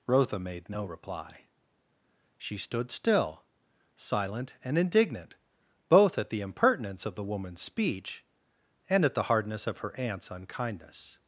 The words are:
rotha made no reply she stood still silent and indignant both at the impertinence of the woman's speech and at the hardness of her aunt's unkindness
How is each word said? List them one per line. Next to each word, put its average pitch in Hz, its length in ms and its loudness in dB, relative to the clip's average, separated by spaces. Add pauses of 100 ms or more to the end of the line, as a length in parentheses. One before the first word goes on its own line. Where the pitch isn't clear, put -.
rotha 123 320 4
made 90 300 -8
no 104 160 -4
reply 80 640 -10 (920)
she - 200 -8
stood 120 340 -4
still 131 540 0 (500)
silent 104 680 -4
and 135 160 0
indignant 175 560 0 (540)
both 190 300 8
at 107 100 -4
the 107 120 -2
impertinence 101 640 0
of 95 100 -4
the 104 80 -4
woman's 98 380 -6
speech - 640 -4 (640)
and 190 160 4
at 131 100 2
the 113 80 0
hardness 107 440 0
of 104 120 -4
her 101 180 -8
aunt's 110 340 -6
unkindness 95 840 -10 (120)